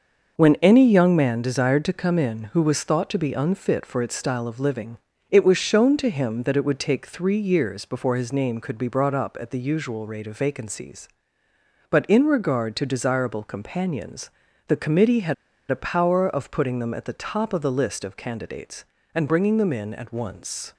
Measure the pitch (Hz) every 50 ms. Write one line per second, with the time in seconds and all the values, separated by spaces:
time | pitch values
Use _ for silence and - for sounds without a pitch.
0 | _ _ _ _ _ _ _ - 165 151 147 - - 185 220 262 262 247 208 180
1 | 175 180 180 160 139 123 117 117 120 127 120 135 127 127 135 151 151 - - -
2 | - 180 175 175 147 117 110 110 110 107 - 170 160 151 147 - - - 160 156
3 | 151 - - 185 160 139 - - 139 165 196 - - - - 101 - - - 127
4 | 120 113 - - - 147 127 120 117 120 113 120 135 143 135 120 104 113 117 -
5 | _ _ _ _ _ _ - 202 170 185 185 - - - - 214 233 269 285 294
6 | - 247 160 135 135 113 110 117 127 143 135 143 135 143 143 139 - - 135 123
7 | - - - - 175 190 202 214 208 190 180 165 123 98 95 101 - _ 131 123
8 | - 131 123 123 123 117 135 139 135 127 113 113 - - 117 110 127 120 113 131
9 | 139 139 135 139 117 92 - - - - - 127 123 135 156 160 135 131 113 110
10 | 110 104 110 107 107 107 110 - 139 147 143 - 113 104 - - 123 - - -
11 | - _ _ _ _ _ _ _ _ _ _ _ _ _ _ _ _ _ - 151
12 | - - 190 240 285 311 294 247 190 160 135 120 113 113 110 - 147 127 135 120
13 | - 135 131 131 127 117 - 107 - - - 101 101 - - 180 185 185 156 110
14 | 82 - - - - - _ _ _ _ _ _ _ - 151 - - 151 151 175
15 | 220 233 240 233 185 160 143 _ _ _ _ _ _ - - - - - - 175
16 | 175 175 180 185 185 - - 143 - - - - 139 127 123 123 117 117 113 -
17 | - - - - - - - 214 220 220 196 170 143 139 127 135 131 98 - -
18 | - 95 - - - 123 117 107 95 - 69 71 - _ - - - _ _ _
19 | _ _ _ 165 156 131 160 170 196 208 220 220 208 185 131 110 104 107 113 123
20 | 113 - 117 117 117 95 - 92 85 - - - - - _